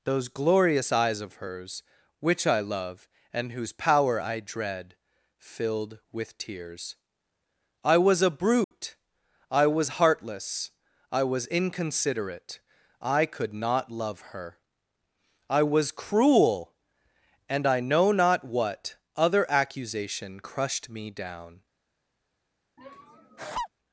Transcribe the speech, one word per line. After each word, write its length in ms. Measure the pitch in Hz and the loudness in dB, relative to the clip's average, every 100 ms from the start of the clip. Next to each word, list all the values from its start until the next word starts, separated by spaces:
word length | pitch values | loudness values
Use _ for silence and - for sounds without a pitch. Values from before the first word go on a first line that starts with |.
those 260 | - 135 123 | -2 -2 -4
glorious 640 | - 147 190 180 143 - | -2 2 4 4 2 2
eyes 300 | 120 117 107 | 2 2 -2
of 140 | 104 | -8
hers, 480 | - 98 92 92 - _ _ _ _ | -12 -12 -12 -12 -16 _ _ _ _
which 280 | 156 175 165 | -2 0 2
I 120 | 113 | 2
love 480 | 101 101 90 92 _ _ _ | 0 -4 -6 -10 _ _ _
and 200 | 117 120 | -6 -6
whose 220 | 123 113 | -6 -8
power 460 | - 165 147 139 110 | -2 4 4 4 0
I 200 | 92 113 | -2 -6
dread, 560 | 104 113 104 92 90 _ _ _ _ _ | -8 -6 -6 -6 -10 _ _ _ _ _
filled 640 | - - 113 110 107 110 _ | -20 -4 -2 -2 -6 -12 _
with 260 | 113 113 _ | -8 -8 _
tears. 580 | - 95 85 87 - - _ _ _ _ _ _ _ _ | -12 -10 -12 -12 -14 -16 _ _ _ _ _ _ _ _
I 140 | 147 170 | 4 6
was 240 | 190 180 | 6 6
a 100 | 185 | 2
brute! 640 | 143 196 240 208 _ - _ _ _ _ _ _ | 2 2 2 0 _ -18 _ _ _ _ _ _
I 180 | 135 147 | 2 4
was 320 | 156 139 - | 2 -2 4
heartless! 720 | 165 156 110 98 - - - _ _ _ _ | 4 4 -4 -10 -10 -10 -10 _ _ _ _
I 120 | 131 | -2
was 240 | 135 127 | 0 -2
inconsiderate! 1160 | 120 170 185 - 160 - 147 117 95 87 - - _ _ _ _ | -2 -2 -2 -4 -4 -2 -2 -2 -6 -10 -14 -20 _ _ _ _
I 260 | 127 147 160 | -2 0 0
could 260 | - 113 | -2 -6
not 380 | 104 113 127 120 | -4 -2 -2 -4
love 300 | 113 110 98 - | -6 -6 -8 -14
her! 260 | 98 87 _ _ _ _ _ _ _ _ _ _ | -14 -14 _ _ _ _ _ _ _ _ _ _
I 140 | 139 | 2
was 280 | 151 151 143 | 4 2 0
cruel! 840 | - - 208 277 254 139 95 85 _ _ _ _ _ _ _ _ | -8 -2 4 6 6 6 2 -10 _ _ _ _ _ _ _ _
And 180 | 143 139 | -2 0
I 140 | 127 | 0
know 320 | 127 151 196 | 2 2 4
not 320 | 202 180 180 | 4 2 0
what 520 | 123 120 107 98 - - _ - | -2 -2 -2 -4 -14 -18 _ 0
other 340 | 170 202 175 | 2 2 2
accusation 880 | 143 135 135 117 107 101 - 101 95 | 0 0 -6 -8 -6 -6 -8 -10 -14
crushed 480 | - - 135 - - | -12 -6 -4 -6 -10
me 220 | 110 107 | -12 -12
down. 500 | 101 92 87 85 87 _ _ _ _ _ _ _ _ _ _ _ _ 554 1077 1077 1077 _ 1077 - 988 906 _ _ | -10 -12 -12 -16 -20 _ _ _ _ _ _ _ _ _ _ _ _ -20 -20 -20 -20 _ -18 -10 -8 -10 _ _